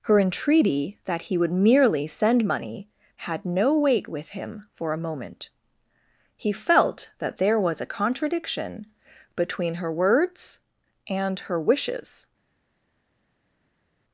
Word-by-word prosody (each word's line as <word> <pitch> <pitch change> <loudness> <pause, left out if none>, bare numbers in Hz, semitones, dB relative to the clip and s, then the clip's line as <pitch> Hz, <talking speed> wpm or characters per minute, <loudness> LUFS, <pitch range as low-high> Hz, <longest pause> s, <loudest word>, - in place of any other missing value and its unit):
Her 210 -2 +5
entreaty 195 - +2
that 170 -2 -3
he 185 - -2
would 170 -1 +1
merely 200 - +4
send 225 +7 +3
money 205 0 -5 0.3
had 165 0 -7
no 200 +12 +2
weight 275 -7 +2
with 150 0 -8
him 210 +2 -10
for 160 -2 -4
a 165 +2 -6
moment; 155 -6 -8 0.9
he 210 -1 -2
felt 220 +12 +2
that - - -5
there 215 +4 +2
was 170 -4 -1
a - - -6
contradiction 265 0 -3 0.5
between 175 -1 -2
her 170 -1 -5
words 250 - +2 0.5
and 195 -1 -3
her 175 -3 -4
wishes. 485 - 0
195 Hz, 125 wpm, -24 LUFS, 170-240 Hz, 0.9 s, Her